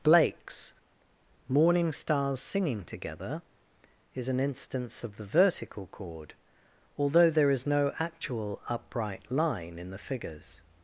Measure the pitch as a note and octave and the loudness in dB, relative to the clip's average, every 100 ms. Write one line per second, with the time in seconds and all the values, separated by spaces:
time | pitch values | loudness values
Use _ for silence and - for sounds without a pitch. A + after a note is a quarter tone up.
0 | D3+ E3+ B2+ - - - - _ _ _ | 6 6 6 -2 -8 -6 -6 _ _ _
1 | _ _ _ _ - C3+ E3 F3 E3+ D3 | _ _ _ _ 0 4 6 4 2 -2
2 | - D3 C#3 C3 - G3 F3+ A2 F2 G2 | 0 0 2 0 0 0 0 -2 -6 -8
3 | E2+ D#2 G2 D#3+ _ _ _ _ _ _ | -8 -6 -6 -6 _ _ _ _ _ _
4 | _ - B2 B2+ C#3 C3 - C3 B2 - | _ -6 -2 0 0 -2 -4 -4 -4 -6
5 | A2+ G2+ G#2 D3+ G3 - A2 - F#2+ - | -6 -8 0 4 4 2 -10 -8 -10 -8
6 | F2+ D#2+ D#2 - _ _ _ _ _ - | -8 -8 -12 -18 _ _ _ _ _ -2
7 | C#3+ D#3 E3+ D#3 C#3+ C3+ C#3+ C#3+ C#3+ - | 4 6 6 6 4 2 2 2 2 0
8 | E3 - - A#2 G#2 G2+ - A#2+ - B2 | -6 -6 -6 -4 -4 -6 -4 -6 -4 -4
9 | G#2+ F#2+ - C3 D#3+ G2+ E2+ E2+ F2+ F#2 | -4 -6 -4 0 0 0 -6 -8 -8 -10
10 | - B2+ F2+ D#2 - - _ _ | -6 -6 -6 -10 -14 -18 _ _